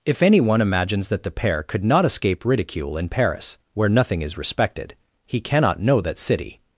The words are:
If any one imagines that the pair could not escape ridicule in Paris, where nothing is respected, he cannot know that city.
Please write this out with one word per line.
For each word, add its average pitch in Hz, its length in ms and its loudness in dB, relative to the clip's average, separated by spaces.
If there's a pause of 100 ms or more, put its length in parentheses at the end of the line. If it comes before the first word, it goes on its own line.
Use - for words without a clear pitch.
If 147 200 0
any 196 180 6
one 110 200 2
imagines 98 480 0
that 101 120 -2
the - 80 -6
pair 85 320 -2
could 95 220 -6
not 151 220 2
escape 101 380 0
ridicule 82 540 -2
in 85 100 -4
Paris, - 520 -2 (140)
where 104 160 0
nothing 104 320 2
is 78 160 -6
respected, - 580 -4 (300)
he 120 160 -6
cannot 143 400 0
know 120 180 2
that 85 180 -4
city. 69 440 -2 (160)